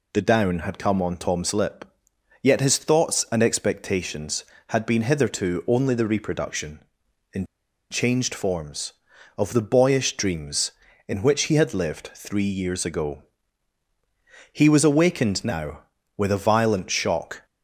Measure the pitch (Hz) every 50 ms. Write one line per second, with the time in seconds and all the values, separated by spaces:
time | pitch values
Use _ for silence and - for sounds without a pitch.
0 | _ _ - 104 92 - 113 113 104 92 90 85 85 104 90 - - 104 98 95
1 | 90 87 90 82 - 98 90 87 87 - - 104 98 76 - - - _ _ _
2 | _ _ _ _ _ _ _ _ - 131 135 - 135 139 - - - - 156 165
3 | 170 - - - - - 117 113 113 117 - - - 104 95 - - - 101 92
4 | 85 - - 76 76 76 - - - _ - - _ - - 113 110 - 117 113
5 | 110 117 151 147 127 104 - - 104 90 87 85 - - 120 120 139 135 123 117
6 | 117 104 110 104 - - 87 80 73 69 - - - 76 76 73 _ _ _ _
7 | _ _ _ _ _ _ - 98 92 - _ _ _ _ _ _ _ _ - -
8 | - 120 123 127 123 - - - - 98 90 85 78 73 71 - - - _ _
9 | _ _ _ - - - _ - 104 - 113 120 107 101 131 127 127 135 139 131
10 | 127 - - - - 98 87 80 73 73 71 - - - _ _ _ _ _ _
11 | _ - 110 98 98 139 143 - - - 160 147 156 - - 92 87 78 76 -
12 | - - - - - - 101 101 101 101 98 95 92 90 90 92 - 90 80 85
13 | 78 73 71 69 - _ _ _ _ _ _ _ _ _ _ _ _ _ _ _
14 | _ _ _ _ _ _ - - - _ _ - 151 151 151 147 160 156 143 151
15 | 170 180 175 - 127 104 95 - - 117 - 80 76 76 76 - _ _ _ _
16 | _ _ _ - 101 95 101 98 - 107 107 113 113 110 107 92 87 - - -
17 | - 104 87 78 - - - - _ _ _ _